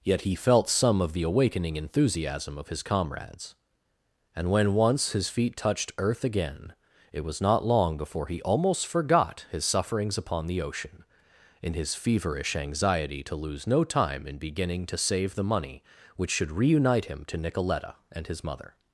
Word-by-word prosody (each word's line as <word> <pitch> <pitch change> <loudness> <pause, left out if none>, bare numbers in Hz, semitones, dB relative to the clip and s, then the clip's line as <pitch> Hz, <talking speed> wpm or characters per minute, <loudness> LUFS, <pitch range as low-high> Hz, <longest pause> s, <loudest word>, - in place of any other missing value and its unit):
Yet 95 -1 +2
he 95 -2 -1
felt 115 +6 +5
some 115 -7 +5
of 85 -3 -1
the 85 - -2
awakening 90 -5 +1
enthusiasm 75 - -1
of 70 - -12
his - - -5
comrades, - - -4 0.8
and 85 +2 -3
when 100 0 +4
once 115 +5 +4
his 100 -4 0
feet 120 0 -1
touched 105 -1 -1
earth 110 +6 -1
again 95 - -3 0.4
it - - -7
was 80 +2 -6
not 105 +2 +4
long 95 -10 +3
before 75 - -6
he 85 -1 -6
almost 185 +2 +2
forgot 170 0 +2
his - - -3
sufferings 105 -3 0
upon 80 -2 -4
the 90 +1 -2
ocean - - -8 0.6
in 85 - -4
his 75 -1 -2
feverish 90 -12 -1
anxiety 75 -1 -1
to - - -7
lose 75 -1 -8
no 135 +8 +4
time 70 - -1
in 70 +2 -10
beginning 90 +3 -4
to 90 - -6
save 95 +2 +1
the 100 - -2
money 80 -11 -2 0.3
which - - -3
should 75 - 0
reunite 125 - +4
him 75 +1 -11
to - - -7
Nicoletta 85 +3 -3
and - - -10
his - - -7
mother. - - -10
95 Hz, 175 wpm, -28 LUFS, 80-115 Hz, 0.8 s, felt